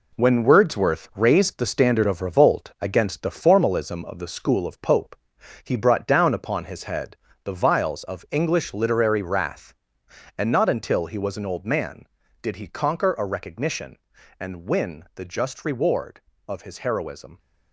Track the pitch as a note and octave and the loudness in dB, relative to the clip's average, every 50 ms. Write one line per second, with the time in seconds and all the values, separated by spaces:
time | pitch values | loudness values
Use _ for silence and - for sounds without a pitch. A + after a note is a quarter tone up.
0 | _ _ - - A#2 B2+ B2 A#2+ A2+ A#2+ D3+ F#3+ G#3+ D#3+ - G#2+ F#2+ E2+ D#2+ - | _ _ -2 2 4 4 4 4 6 8 8 8 6 4 0 0 2 2 0 -2
1 | - - _ G2+ A2 A#2+ C#3+ F#3 G3+ - - - A#2+ - - - C3 B2 A#2+ A2 | -6 -16 _ 2 4 4 6 4 2 0 -2 -6 -6 -4 0 2 2 4 4 2
2 | G#2+ G2+ F#2 F2 F#2 F2+ E2+ C#3 D3 A#2 E2 - _ - _ _ G2 G2 G2 A#2 | 2 0 0 -2 -6 0 6 8 8 8 6 2 _ -18 _ _ -8 0 2 2
3 | A2 G2 - - - F#2+ - - - E3 F#3+ G3 D#3 G#2 F#2 E2+ D2 - F#2+ E2+ | 2 2 -4 -6 -6 -6 -6 2 4 6 6 6 4 2 0 -2 -2 -4 -8 -8
4 | E2 E2 F2+ F2 F2+ E2+ - - - D3+ B2+ G2 F2 E2 - _ - - D3+ G2+ | -8 -10 -10 -10 -10 -10 -10 -6 0 0 0 0 0 -4 -8 _ 2 2 2 2
5 | - - - _ _ _ _ _ - - - - _ - B2+ A2 G#2 B2 A#2 - | 2 -4 -20 _ _ _ _ _ -20 -20 -20 -20 _ -6 -4 2 4 2 2 2
6 | - - C3+ D#3+ F3 D#3 A#2 G2 - - G#2 F2+ F2 F#2+ F#2+ E2+ - - F2+ D2+ | 2 2 2 4 4 2 0 -2 -4 -6 -6 -6 -6 -8 -12 -12 -8 -6 -6 -6
7 | C2+ - - _ _ _ _ _ _ G2+ F#2+ F2 A2 C#3+ F3 C3 F#2 D#2+ D2 - | -6 -8 -14 _ _ _ _ _ _ -10 -4 0 2 2 2 2 0 -2 -4 -8
8 | - - F#2+ F2 - _ - D3 E3+ D#3 E3+ E3+ - - - G#2 A2 A2+ A#2 A#2 | -10 -12 -12 -12 -10 _ -2 -2 0 2 0 0 -2 -4 -4 -2 0 0 2 2
9 | A#2 A2 G#2+ G#2+ F#2+ E2+ F#2+ F#2+ E2+ D2 - - - - _ _ _ _ _ _ | 2 2 0 0 -2 -2 -2 -2 -2 -4 -8 -14 -20 -20 _ _ _ _ _ _
10 | _ _ - - - - _ - G#2 A2+ B2+ F3+ A3 G3 C#3 A2+ - - A#2+ F#2 | _ _ -20 -20 -20 -16 _ -4 -2 0 2 2 2 2 0 -2 -2 -2 -2 -2
11 | E2+ E2 A2 G#2 G2 G2+ G2 A2 G2+ G2 F2+ E2+ F2+ G#2+ C#3 D#3+ A2 C#2+ - - | -2 -4 -6 -4 -4 -4 -4 -6 -6 -6 -6 -6 -4 -4 -4 -4 -4 -6 -10 -16
12 | - _ _ _ _ _ _ _ - A2 G2+ A2 G#2+ F2 - - - D3 E3 - | -20 _ _ _ _ _ _ _ -6 -6 -6 -6 -12 -12 -6 -4 -2 -2 -2 0
13 | - F#3+ - - G#2 F#2+ G2 F2 - F#2 E2+ G#2+ C3 D#3 - - - C2 - _ | -2 -2 -2 -2 -4 -4 -4 -6 -8 -12 -8 -6 -6 -4 -4 -6 -10 -14 -16 _
14 | _ _ _ _ - _ _ _ F#2+ F#2+ F#2 E2+ E2+ G2 D#3+ G3 A#2+ F2+ D#2 D2+ | _ _ _ _ -20 _ _ _ -10 -10 -10 -12 -6 -4 -4 -2 -2 -6 -8 -14
15 | F#2 _ _ - F#2+ F2+ - - A#2+ C3+ - - - D#3+ C3+ A#2 C#3+ F3 B2 E2 | -18 _ _ -14 -14 -8 -4 -4 -4 -4 -6 -8 -8 -8 -4 -2 0 0 0 -2
16 | C2 - - - _ _ _ _ _ - G2+ F#2 - F#2+ E2 - - B2+ A2+ G2+ | -4 -8 -18 -20 _ _ _ _ _ -12 -12 -10 -10 -16 -16 -6 -4 -4 -2 -2
17 | E2+ D#2 C#2+ - - C2+ E2 _ _ _ _ _ _ _ | -4 -8 -12 -14 -18 -20 -20 _ _ _ _ _ _ _